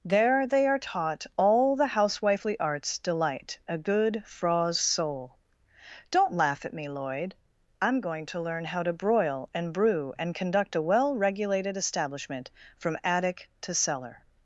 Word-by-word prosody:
There 235 +8 +4
they 275 +1 +4
are 275 0 +3
taught 160 - -4
all 235 +8 +5
the 290 +1 +3
housewifely 210 -2 +1
arts 150 -3 -1
delight 165 -5 -3
a 165 - -3
good 210 +6 0
frau's 170 -1 0
soul. 140 -6 0 0.7
Don't 380 +2 +4
laugh 145 -4 +1
at - - -8
me, 150 -2 -8
Lloyd. 140 +6 -6 0.4
I'm 255 +2 +2
going 160 -5 -5
to 175 +2 -5
learn 165 0 -4
how 175 +2 -3
to 175 0 -1
broil 170 - +1
and 170 0 -4
brew 165 - +1
and 170 +1 -4
conduct 190 +3 -1
a 165 - +2
well 245 - +3
regulated 195 -2 0
establishment 140 -7 -3 0.3
from 165 -2 -3
attic 180 0 0
to 180 - -6
cellar. 130 -8 0
175 Hz, 155 wpm, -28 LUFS, 155-210 Hz, 0.7 s, all